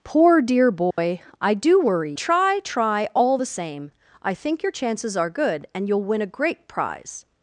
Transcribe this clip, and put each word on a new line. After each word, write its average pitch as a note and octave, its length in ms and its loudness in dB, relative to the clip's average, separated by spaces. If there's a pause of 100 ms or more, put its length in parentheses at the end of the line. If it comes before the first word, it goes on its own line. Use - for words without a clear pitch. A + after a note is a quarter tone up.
"Poor E4 380 6
dear B3 300 4
boy, F3 500 -2 (180)
I G3+ 140 0
do D#4+ 260 4
worry F3 380 0
try, F#4+ 460 0
try, G#3+ 500 -2
all B3+ 260 2
the B3+ 80 -4
same. D3 460 -10 (320)
I F#3+ 120 -2
think D#4 280 -6
your G4+ 80 -2
chances A3 460 -4
are E3+ 140 0
good E3 420 -2
and G3 160 -4
you'll G3+ 160 0
win G#3+ 160 -2
a G#3 60 -4
great D#4 400 -4
prize." D#2+ 580 -8 (180)